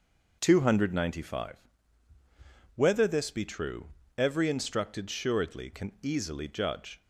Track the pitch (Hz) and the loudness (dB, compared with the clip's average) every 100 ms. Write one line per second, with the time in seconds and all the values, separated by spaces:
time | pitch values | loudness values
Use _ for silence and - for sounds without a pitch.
0 | _ _ _ _ - 175 131 107 101 90 | _ _ _ _ 6 6 6 4 2 0
1 | 87 82 76 65 57 - _ _ _ _ | -2 -4 -8 -8 -8 -12 _ _ _ _
2 | _ - _ _ - - - - 147 208 | _ -20 _ _ -20 -20 -18 2 4 4
3 | 214 160 - 113 101 - 73 60 - - | 2 2 -2 -4 -6 -4 -6 -6 -12 -20
4 | _ - 135 147 160 139 - 113 101 - | _ -2 0 2 0 -2 -2 -2 -2 -6
5 | 95 - 127 113 82 65 64 - 98 _ | -8 -4 0 0 0 -6 -12 -10 -10 _
6 | 135 151 92 71 73 - 92 64 - - | -4 -4 -4 -8 -8 -2 -4 -4 -12 -20